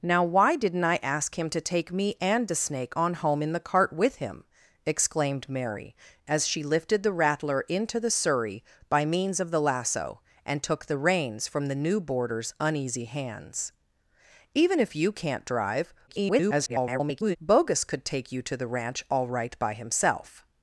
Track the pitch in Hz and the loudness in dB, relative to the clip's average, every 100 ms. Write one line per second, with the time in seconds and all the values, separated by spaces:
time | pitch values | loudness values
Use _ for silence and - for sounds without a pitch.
0 | 175 175 175 185 226 320 214 175 170 175 | 4 4 6 6 6 4 2 2 2 2
1 | 135 147 - - 165 165 - 175 160 180 | 0 -2 -2 -4 -2 -2 0 -2 0 -2
2 | 202 - 185 226 214 165 - 139 123 - | -2 0 0 0 0 -2 -2 -4 -4 0
3 | 170 165 156 147 151 165 - 185 190 156 | 0 0 0 0 0 -2 2 2 2 2
4 | 247 - 117 - - _ _ _ - 156 | 0 0 -10 -10 -18 _ _ _ -4 0
5 | - 160 143 139 - 131 120 104 - _ | 0 2 0 -2 -4 -4 -2 -4 -8 _
6 | - _ - 151 - 165 147 160 - 214 | -20 _ -2 0 0 -2 0 0 2 2
7 | 208 175 151 147 147 135 - 175 220 233 | 2 4 2 2 0 -2 0 -2 -2 -2
8 | 226 - 175 131 110 98 _ - - 147 | 0 0 2 2 0 -6 _ -20 0 2
9 | 151 175 190 185 170 165 147 127 117 - | 2 0 0 -2 -2 2 2 0 -2 -4
10 | 69 - _ _ - 143 - 151 - 143 | -6 -10 _ _ -6 -4 -2 -4 -2 0
11 | 156 185 131 107 - 147 143 139 156 214 | 2 2 -2 -6 -6 -4 -2 -2 0 0
12 | 151 127 120 113 113 - 156 151 131 120 | -2 -2 -2 -4 -6 -2 -2 0 -4 -6
13 | 117 143 127 101 - - - _ _ _ | -6 -6 -8 -10 -10 -8 -8 _ _ _
14 | _ _ _ - _ 277 349 359 220 151 | _ _ _ -20 _ 2 4 4 2 2
15 | 180 208 160 123 - 123 98 120 170 - | 0 0 -4 -4 -2 -2 0 -2 -4 -10
16 | _ - 202 214 196 143 135 127 123 131 | _ -4 2 2 2 0 0 -2 0 0
17 | 147 147 214 180 160 233 339 180 - 139 | -2 -2 -2 -2 4 4 4 -2 -2 -6
18 | - 139 123 127 - 127 123 123 117 - | -4 -6 -4 -8 -6 -6 -4 -4 -4 -8
19 | - 135 123 123 117 - 110 107 117 - | -2 -2 0 -2 -4 -2 -4 -4 -4 0
20 | 180 107 - - _ _ | 2 0 -8 -20 _ _